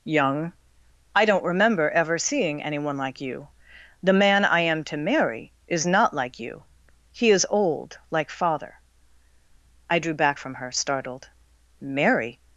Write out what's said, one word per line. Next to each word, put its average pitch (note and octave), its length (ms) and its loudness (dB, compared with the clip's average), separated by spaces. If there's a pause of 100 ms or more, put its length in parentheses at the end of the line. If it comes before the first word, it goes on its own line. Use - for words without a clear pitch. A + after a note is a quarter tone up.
"Young. D3+ 500 0 (600)
I G#3 100 6
don't G3+ 180 2
remember F#3 480 2
ever E3 260 2
seeing E3 460 -2
anyone D3 340 -4
like C3+ 240 -8
you. C#3 280 -10 (520)
The F#3 120 4
man G3+ 320 4
I E3+ 160 2
am D#3+ 240 0
to D#3 120 -8
marry D3+ 560 -2 (140)
is F3 180 -2
not F#3+ 260 4
like B2+ 280 -6
you. - 240 -12 (480)
He A#3+ 180 2
is F#3+ 220 6
old, G3 480 -2 (100)
like D#3 220 -4
father" - 500 -4 (1080)
I E3+ 80 2
drew D#3+ 160 -4
back C#3+ 240 2
from C3 180 -12
her, B2+ 160 -12
startled. C3 600 -6 (500)
"Marry?" C#3 580 -2 (180)